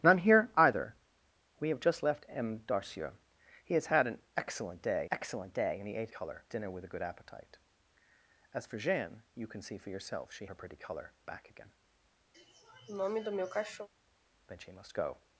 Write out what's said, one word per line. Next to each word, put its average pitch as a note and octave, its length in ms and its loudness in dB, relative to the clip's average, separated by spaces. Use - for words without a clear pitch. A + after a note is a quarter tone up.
"None F3+ 160 10
here, A3 380 8
either. A#2 380 6
We D3+ 100 0
have C#3 100 0
just E3 220 2
left D3 260 0
M. A2 400 -4
Darcieux. F#2 460 -2
He F3 120 -2
has D3+ 120 2
had C#3+ 200 4
an A2+ 120 -6
excellent - 460 -6
day F2 280 0
excellent - 420 -6
day F#2+ 260 -2
and G2+ 100 -10
he G2+ 80 -6
ate A2 140 -6
colour - 400 -10
dinner G#2+ 220 -6
with F#2 140 -10
a F#2 60 -14
good F2 120 -6
appetite. - 560 -12
As A#2 120 -6
for A2+ 120 -10
Jeanne, A2+ 440 -2
you A2+ 120 -8
can G#2+ 160 -12
see G2 160 -10
for - 120 -12
yourself, F#2 420 -8
she - 140 -14
her F#2 100 -14
pretty F2+ 200 -16
colour - 380 -12
back - 220 -14
again." - 220 -20
"Then F2+ 100 -14
she - 140 -16
must F#2 220 -18
go." D2 240 -2